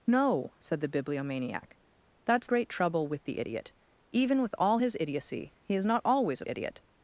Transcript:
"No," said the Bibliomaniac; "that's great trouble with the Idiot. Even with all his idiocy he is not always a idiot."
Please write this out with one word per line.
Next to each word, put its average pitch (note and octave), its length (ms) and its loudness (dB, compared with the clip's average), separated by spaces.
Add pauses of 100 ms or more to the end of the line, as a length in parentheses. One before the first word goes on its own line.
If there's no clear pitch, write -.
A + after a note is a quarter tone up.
"No," A#3+ 520 2
said D3+ 220 -4
the D3 60 -2
Bibliomaniac; C#3 880 -4 (480)
"that's A#3+ 220 2
great A#3+ 240 0
trouble E3 380 0
with D3 180 -6
the - 140 -4
Idiot. - 340 -6 (380)
Even C4 300 2
with A#3 180 -2
all G#3+ 200 4
his A#3+ 240 0
idiocy C#3+ 500 -6 (120)
he G3+ 120 -2
is F#3+ 100 0
not A3+ 200 2
always A3 360 2
a - 60 -8
idiot." - 340 -6 (240)